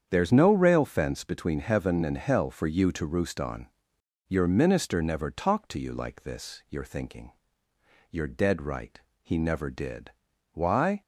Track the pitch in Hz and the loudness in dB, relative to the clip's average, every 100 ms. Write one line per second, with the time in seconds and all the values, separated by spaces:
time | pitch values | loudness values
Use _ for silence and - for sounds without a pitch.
0 | _ 90 90 123 180 208 180 170 135 - | _ 0 4 6 6 6 6 4 2 0
1 | 71 71 - 87 90 76 71 107 92 87 | -2 -4 -6 -4 -2 -2 0 0 2 0
2 | 80 69 - 123 67 - 82 80 95 - | 0 -2 0 0 0 -4 -2 2 2 0
3 | 80 87 85 - 65 58 58 _ _ _ | -4 -2 -2 -4 -6 -8 -14 _ _ _
4 | _ _ _ 92 87 95 170 190 - 90 | _ _ _ 0 4 4 4 2 0 -2
5 | 80 78 76 - 190 208 _ 78 65 62 | -2 -2 -6 -4 -2 -2 _ -8 -6 -6
6 | 60 - 65 60 - - _ 71 65 67 | -8 -10 -12 -10 -12 -16 _ -10 -8 -10
7 | 65 62 58 _ _ _ _ _ _ _ | -10 -14 -20 _ _ _ _ _ _ _
8 | _ 80 73 65 98 92 71 65 57 - | _ -6 -6 0 0 0 -4 -8 -10 -20
9 | _ _ _ 85 82 80 71 65 67 58 | _ _ _ 0 0 -2 -4 -6 -8 -8
10 | - _ _ _ _ - 85 110 175 202 | -16 _ _ _ _ -4 0 2 0 -2